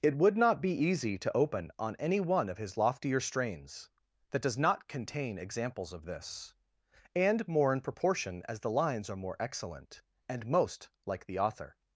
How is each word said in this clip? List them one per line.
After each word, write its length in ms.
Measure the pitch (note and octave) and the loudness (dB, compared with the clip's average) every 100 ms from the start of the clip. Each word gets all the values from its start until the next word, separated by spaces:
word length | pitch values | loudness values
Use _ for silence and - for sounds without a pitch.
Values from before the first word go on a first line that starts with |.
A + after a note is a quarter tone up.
It 140 | D3 C#3 | 4 6
would 180 | F#3+ | 4
not 260 | G#3 A#3 G#3+ | 6 4 4
be 100 | F#3 | 0
easy 480 | F3 D#3+ F3 A2+ G2 | 2 2 2 0 -2
to 180 | - A#2+ | 0 2
open 320 | D3+ F#2+ E2 - | 2 0 -6 -6
on 180 | A2 - | -6 -2
any 200 | D#3 G3 | -2 0
one 300 | E3+ F#3 G#2 | 2 0 0
of 80 | F#2 | -4
his 180 | G#2 | -6
loftier 440 | A2 A2 C3 C#3 C3 | 2 2 2 0 0
strains, 720 | - C3 A#2+ D#2+ C#2 - - _ _ _ _ | 0 -2 -2 -4 -12 -16 -18 _ _ _ _
that 100 | C3+ | -2
does 160 | C#3 A#2 | 0 2
not 300 | D#3 G3 - | 2 0 -4
contain 500 | C#3 A2 D3 C3 F#2 | -8 -6 -6 -6 -6
examples 560 | F#2+ A#2 B2 A#2 F2 | -6 -4 -4 -4 -8
of 120 | F2 | -8
this; 500 | D#2+ D#2 - - - _ _ _ _ _ _ | -8 -10 -10 -14 -16 _ _ _ _ _ _
and 340 | F3 F#3+ A3 G3+ | 2 2 2 2
more 240 | D#3 C3+ | 4 4
in 100 | C3+ | 4
proportion 600 | - - F3+ F#3+ G2 F2 - | -2 0 2 2 -2 -6 -8
as 120 | A2 | -4
the 100 | A#2 | 0
lines 400 | A#2 D#3+ A#2 G#2 | 2 0 -2 -6
are 120 | G2 | -6
more 140 | F#2 - | -6 -4
excellent, 600 | A#2+ - F2 C#2+ C#2+ - _ _ - | -6 -4 -8 -10 -16 -20 _ _ -10
and 200 | B2+ A2 | -8 0
most 420 | E3+ A#2 - - _ | 2 2 -2 -18 _
like 220 | - F#2+ - | -6 -6 -4
the 100 | F#2 | 0
author. 380 | G#2 - D2 _ _ | 0 -2 -14 _ _